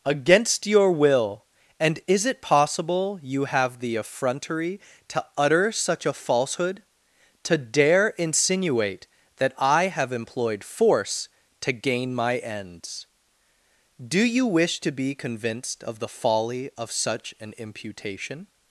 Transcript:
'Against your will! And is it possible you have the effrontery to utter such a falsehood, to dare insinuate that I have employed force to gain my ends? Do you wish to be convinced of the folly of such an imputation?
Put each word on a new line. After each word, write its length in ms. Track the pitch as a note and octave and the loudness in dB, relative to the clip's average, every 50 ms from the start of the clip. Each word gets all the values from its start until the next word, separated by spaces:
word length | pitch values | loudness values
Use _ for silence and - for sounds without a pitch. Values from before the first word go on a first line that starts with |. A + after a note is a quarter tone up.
| _ | _
'Against 600 | C#3 D3+ C#3+ B2 E3+ F3+ G#3+ A#3+ - - - - | -2 -2 0 6 6 6 6 6 0 -4 -4 -2
your 260 | G3+ G#3+ G3+ G3 F#3+ | 4 4 6 6 6
will! 540 | F3 D3+ D3 C#3+ C#3 B2+ A2+ G2+ G2+ A2 _ _ _ _ _ _ _ _ | 4 6 6 6 6 4 2 0 -4 -10 _ _ _ _ _ _ _ _
And 200 | D#3+ D#3+ D#3+ - _ | 0 0 0 0 _
is 180 | - F#3 G#3 G3+ | 0 0 2 2
it 160 | C4 B3 _ | -2 -4 _
possible 760 | - - D#3 C#3+ D3 - - - E3+ D#3+ F3 F#3 F#3+ G3 G3+ F#3 | 0 4 4 4 4 4 0 -6 -4 -2 -2 -2 -2 -2 -6 -8
you 240 | C#3 C3 C3+ C#3 C#3 | -8 -4 -2 -2 -2
have 340 | C3+ D3 C3+ C3 B2 B2 B2 | 0 0 0 0 0 -2 -6
the 160 | B2 A#2+ A2+ | -6 -4 -2
effrontery 840 | A2 G#2 - - - C#3 B2+ B2+ C#3+ - - D#3+ D#3+ E3 F3 F#3+ G#3 - - - _ _ | -4 -4 -6 -8 -4 -2 -2 -2 -2 -6 -8 -6 -6 -4 -6 -8 -10 -16 -20 -20 _ _
to 160 | - - D#3+ - _ _ | -6 -6 -6 -6 _ _
utter 340 | - C#3+ D3 D#3 E3+ G3 A3+ | 0 2 4 4 4 2 0
such 340 | G#3+ - - - E3+ - - | 0 -2 -2 -2 -2 -2 -2
a 80 | D#3 C3+ | -4 -4
falsehood, 720 | - - - C3 A#2+ C3 - - - F3 F3+ G3 - _ _ _ _ _ _ _ _ _ _ _ _ _ | -4 -2 0 2 2 2 -2 -2 -4 -4 -4 -4 -8 _ _ _ _ _ _ _ _ _ _ _ _ _
to 140 | - E3+ | 0 0
dare 520 | D#3 B2+ A2 A2 D3 C#3+ D3 E3+ F#3+ G#3 A3 | 0 0 0 2 4 6 6 6 4 4 2
insinuate 1000 | - - E3+ D#3+ D3+ - - - F#3 F#3+ F#3 E3+ B2+ A2+ G#2+ G2+ F#2+ - - _ _ _ _ _ _ | 0 -2 -2 0 0 0 2 2 0 0 0 0 0 0 0 -2 -4 -8 -16 _ _ _ _ _ _
that 160 | - C3 C3+ - | -2 -2 -2 0
I 300 | - C#3 C3+ D3 D#3+ F#3 | 0 2 4 4 4 2
have 240 | F#3+ E3 D#3 C#3 B2 | 0 -2 -4 -4 -2
employed 520 | B2+ A#2 A2+ - - C3 A#2+ A2+ G#2+ G2+ - | -4 -6 -8 -8 -4 -2 -2 -2 -2 -4 -8
force 640 | - - - A3+ A3 E3 A2 G2 - - - - - _ _ _ _ _ _ | -14 0 4 4 6 6 4 2 -2 -6 -8 -8 -12 _ _ _ _ _ _
to 100 | - C#3 | -4 -4
gain 420 | B2+ A2+ - C3+ B2 B2 B2+ B2+ B2+ | -4 -2 -2 -2 -2 -2 -4 -4 -4
my 240 | B2 A#2 A#2+ B2 | -2 -2 -2 -2
ends? 720 | B2 - A#2 G#2+ G#2 G2 F2+ F2 E2 - - - - - _ _ _ _ _ _ _ _ _ _ _ _ _ _ _ _ _ _ - B2+ | -2 -4 -8 -10 -10 -10 -12 -16 -16 -14 -14 -14 -14 -16 _ _ _ _ _ _ _ _ _ _ _ _ _ _ _ _ _ _ -18 -10
Do 200 | A#2 D3+ F#3+ A3+ | -2 2 2 2
you 220 | B3 A#3 B3+ C4 | 2 2 0 0
wish 340 | A#3 F3+ D#3+ E3+ F3 - - | 2 4 2 2 2 0 -4
to 100 | - F3 | -4 -4
be 240 | C#3 B2+ C3 C3+ C#3 | -4 -2 -4 -4 -6
convinced 680 | - - C3 A#2 G#2+ A2 A2+ A2+ A#2+ C3+ - - _ - | -6 -8 -8 -8 -4 -4 -4 -4 -4 -8 -10 -10 _ -10
of 160 | - A#2 A2 | -12 -8 -8
the 80 | A#2 | -10
folly 640 | G#2 - - - A#2+ A2 A2 A2+ A#2 B2 B2+ C3 - _ | -12 -10 -2 0 0 0 0 -2 -4 -6 -8 -10 -10 _
of 140 | - A#2 A2 | -12 -10 -8
such 420 | - - - A#2 A2 A#2 - - - _ | -6 -4 -2 -4 -4 -6 -8 -16 -16 _
an 140 | A2+ G#2+ G#2+ | -16 -16 -14
imputation? 880 | - A2+ G#2+ G#2 - - G#2+ G#2 - - G#2+ G2 F#2+ - - C3+ D3+ G3+ _ _ _ _ _ | -14 -14 -14 -14 -12 -14 -14 -14 -10 -10 -10 -8 -8 -10 -12 -12 -14 -16 _ _ _ _ _